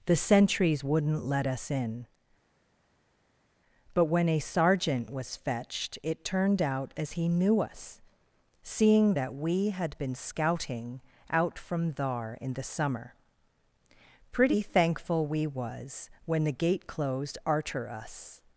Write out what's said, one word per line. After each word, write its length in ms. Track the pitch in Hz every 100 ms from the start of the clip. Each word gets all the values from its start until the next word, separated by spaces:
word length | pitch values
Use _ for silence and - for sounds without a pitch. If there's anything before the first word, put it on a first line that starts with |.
| -
The 80 |
sentries 680 | 170 - 202 202 - 175 147
wouldn't 440 | 135 156 151 151 127
let 180 | 139
us 240 | 135 127 -
in, 380 | 139 117 113 120 _ _ _ _ _ _ _ _ _ _ _ _ _ _ _ _ _ -
but 120 | -
when 240 | 160 170 170
a 100 | 160
sergeant 720 | - 175 170 190 - 131 113
was 240 | 135 123
fetched 640 | - - 120 127 - - -
it 220 | 151 160
turned 380 | - 190 196 196
out 320 | 147 135 135
as 160 | - 151
he 160 | - 170
knew 320 | 175 190 220
us, 400 | 139 - - - - _ _ _ _ _
seeing 520 | - - 214 214 214
that 220 | 160 131
we 360 | 135 160 180 202
had 260 | 185 165 -
been 180 | 135
scouting 840 | 127 - - 156 175 - 120 120 131 - _ -
out 260 | 160 170 -
from 360 | - 170 165
thar 440 | 143 135 123 113 117
in 100 | 131
the 100 | 131
summer. 520 | - - 147 123 - _ _ _ _ _ _ _ _ - - _ -
Pretty 280 | - 254 208
thankful 640 | 202 190 170 160 - 165
we 220 | 147 156 151
was 640 | 135 117 120 131 - - - -
when 180 | 160
the 80 | 151
gate 360 | 131 170 185 -
closed 500 | - 143 131 143 -
arter 440 | - 151 - 135 113
us. 520 | 110 110 - - - _